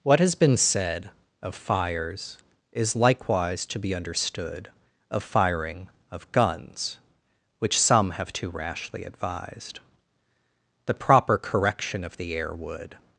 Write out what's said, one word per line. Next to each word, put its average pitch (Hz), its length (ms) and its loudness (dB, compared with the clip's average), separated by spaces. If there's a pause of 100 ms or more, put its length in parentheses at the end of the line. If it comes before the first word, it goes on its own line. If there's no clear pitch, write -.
What 143 160 6
has 175 140 4
been 131 240 6
said 90 540 0 (320)
of 98 100 -8
Fires, 87 840 -4 (320)
is 113 240 -2
likewise 104 720 2
to - 100 -8
be 95 160 -2
understood 85 760 -6 (420)
of 107 120 -2
firing 87 680 0 (200)
of - 220 -14
Guns, - 680 0 (600)
which - 200 0
some 101 320 6
have 92 200 -6
too - 180 -6
rashly 82 540 -8
advised. - 760 -10 (1040)
The 113 80 -2
proper 120 440 6
Correction 98 680 -2
of - 100 -12
the 85 180 -6
Air 80 200 -4
would 82 420 -10 (220)